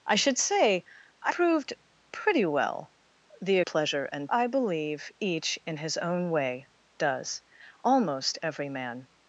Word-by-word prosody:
I 210 - +3
should 250 +5 +4
say 220 - +4 0.4
I - - +1
proved 335 -5 +2 0.4
pretty 450 -2 +2
well - - -1 0.5
the 190 -1 +3
pleasure 150 -4 0
and 145 0 -7
I 240 0 +3
believe 160 - -2
each 175 -7 -1
in 160 -2 -6
his 155 -1 -3
own 175 0 -1
way 135 -3 -1 0.3
does, - - -1 0.4
almost 230 - +3
every 145 -3 -4
man. 130 -1 -8
170 Hz, 135 wpm, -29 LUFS, 145-240 Hz, 0.5 s, should